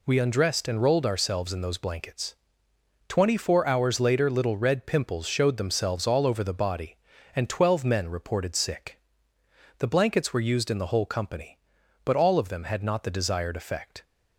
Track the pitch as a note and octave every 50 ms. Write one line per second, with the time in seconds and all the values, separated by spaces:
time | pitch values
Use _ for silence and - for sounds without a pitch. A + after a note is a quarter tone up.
0 | _ - C3 B2+ B2 B2 A#2 C3 D#3 E3 - - - - A2+ G#2+ A#2+ C#3 D#3+ E3+
1 | C3+ A2 G2 F#2 - - G2+ F2+ F2+ F2+ F#2+ F#2 F2+ F2+ F2 - - F#2 E2+ E2
2 | - - - - - - - _ _ _ _ _ _ _ _ _ _ _ _ _
3 | _ _ - F3+ F#3+ A3 A#3 G3 - - F3 F3 - C#3+ C3 B2+ B2 B2+ A2+ -
4 | B2 A#2+ B2+ B2+ C#3+ C#3+ B2+ B2+ A#2+ A#2+ G#2+ G2+ A2+ C3 C#3 B2+ _ - - D3+
5 | C3 - F#2 E2+ E2 - - - C#3+ C#3+ C3 A2 G2 F#2 - - A2 F#2+ F#2 F2
6 | - A2+ A#2+ C3+ C#3+ C3 A#2 A2 G2+ G2 F#2 F#2 G#2 G2 F2+ E2 E2 D#2 _ _
7 | _ _ - - - - - C3+ B2 - - - F3+ F3 F#3 D#3+ B2+ B2 A#2 G#2+
8 | F2+ E2 F2 E2+ _ - A2 G2+ F#2 F2+ - - - - D#2 - _ - - _
9 | _ _ _ _ _ _ _ _ _ _ _ _ - - _ _ - A#2+ C3+ F3
10 | G3+ A3+ - G3+ - - - B2 A2+ A#2 B2 B2 A2+ - A2+ G2+ F#2 F2+ A#2+ A2+
11 | G#2 - - A#2 G#2+ - - D#2+ - - _ _ _ _ _ _ _ _ _ _
12 | _ B2+ B2+ C#3 E3 F#3 F#3+ E3 A2 F2+ F#2 F2 F2 E2 G#2+ G2 G2+ G#2+ G#2+ A2
13 | - F#2+ F2 F#2+ F2+ F#2 F#2+ F2+ E2+ F2 E2+ F2 - - G2+ D#2+ - _ _ -
14 | _ _ _ _ _ _ _